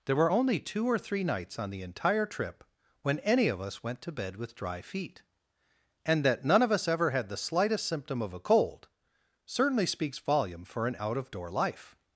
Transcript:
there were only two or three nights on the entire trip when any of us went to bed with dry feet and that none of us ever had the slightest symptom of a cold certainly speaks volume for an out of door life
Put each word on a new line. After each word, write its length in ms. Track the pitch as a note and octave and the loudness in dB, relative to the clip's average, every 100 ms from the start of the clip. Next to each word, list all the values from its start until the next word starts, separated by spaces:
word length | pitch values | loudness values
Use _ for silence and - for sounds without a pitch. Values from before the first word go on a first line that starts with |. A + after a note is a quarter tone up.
there 100 | - | 0
were 160 | C3+ E3 | 2 4
only 300 | G3+ C4 F#3 | 4 2 0
two 280 | - G#3 A#3+ | -2 -4 0
or 100 | A3+ | -2
three 260 | - G3 | -2 -2
nights 360 | F3+ G#2 F2 - | 0 -2 -4 -6
on 120 | G2+ | -6
the 120 | G2 | -6
entire 420 | F#2 - E3+ G#3+ | -8 0 2 2
trip 400 | G#3 - F#2+ - - _ _ _ | 0 -4 -6 -6 -20 _ _ _
when 180 | C#3+ C#3+ | -2 0
any 280 | G#3 B3+ F3+ | 2 4 4
of 140 | F2+ | 0
us 220 | G2 - | -4 -6
went 180 | A#2 B2 | -8 -6
to 80 | - | -8
bed 260 | C#3+ F#2+ G2 | -6 -6 -6
with 180 | A#2 | -10
dry 260 | - F#2 F2+ | -6 -6 -6
feet 420 | - F#3+ F3+ - _ _ _ _ _ _ _ _ | -6 -8 -8 -12 _ _ _ _ _ _ _ _
and 200 | - D#3+ | 0 4
that 200 | C#3 A#2 | 4 2
none 180 | C#3 G3+ | 4 4
of 80 | A#3+ | 6
us 160 | G#3 - | 2 0
ever 240 | E3 E3 | 0 2
had 180 | C3 G2+ | 0 -4
the 80 | G2+ | -8
slightest 480 | - E3 G#3 A3 | -2 0 2 0
symptom 360 | - D3+ - B2+ | -2 -4 -4 -4
of 120 | G#2 | -4
a 60 | F2+ | -6
cold 480 | - A3 F#2+ - - _ _ _ _ _ | 4 4 4 -4 -20 _ _ _ _ _
certainly 400 | - - C#4+ B3+ | -8 0 0 2
speaks 340 | F3+ - D3+ - | 0 -2 -4 -4
volume 460 | - D3 G2+ E2+ | 0 2 2 -6
for 220 | F2 A#2 A#2 | -8 -2 -2
an 100 | A#2+ | -2
out 180 | G#2+ B2 | -2 -2
of 140 | B2+ | -6
door 200 | G2 F2 | -8 -4
life 460 | G2 F3 - - _ _ | -2 -2 -4 -20 _ _